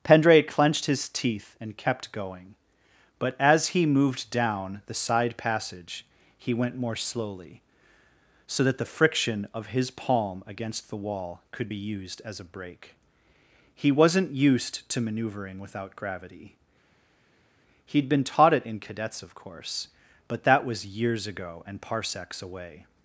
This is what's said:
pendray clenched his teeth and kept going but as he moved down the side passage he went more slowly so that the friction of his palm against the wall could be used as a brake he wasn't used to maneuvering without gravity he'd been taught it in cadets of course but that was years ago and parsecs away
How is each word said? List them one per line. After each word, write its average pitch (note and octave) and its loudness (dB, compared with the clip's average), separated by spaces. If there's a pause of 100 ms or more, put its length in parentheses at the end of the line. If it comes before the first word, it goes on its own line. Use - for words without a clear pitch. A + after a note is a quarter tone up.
pendray D#3+ 10
clenched D3+ 2
his C#3 0
teeth - -4
and G#2+ -10
kept - -4
going F#2+ -12 (640)
but B2+ -2
as D3+ 6
he F3 4
moved C#3 2
down G#2 -2
the A2+ -8
side A#2 0
passage G#2 -6 (300)
he B2 -2
went B2 -2
more A#2+ -4
slowly G2+ -8 (880)
so - 0
that C3 2
the A2+ -2
friction G#2+ 0
of G#2 -10
his B2+ -2
palm G2+ -2
against A2 -10
the - -10
wall G2 -8
could A2 -8
be G#2 -8
used G2 -8
as G#2+ -12
a F#2+ -14
brake F2+ -16 (800)
he C#3+ 2
wasn't E3 4
used C3+ 2
to C3 -2
maneuvering G#2 -6
without G2 -12
gravity F2+ -10 (1300)
he'd C#3+ 0
been C#3+ 2
taught D#3+ 6
it C3 0
in A2 -10
cadets G#2+ -10
of E2+ -20
course - -12 (400)
but A#2 -4
that C#3+ 6
was A2+ -6
years G#2+ -2
ago F2 -12
and G2 -12
parsecs G#2 -8
away F2+ -14 (200)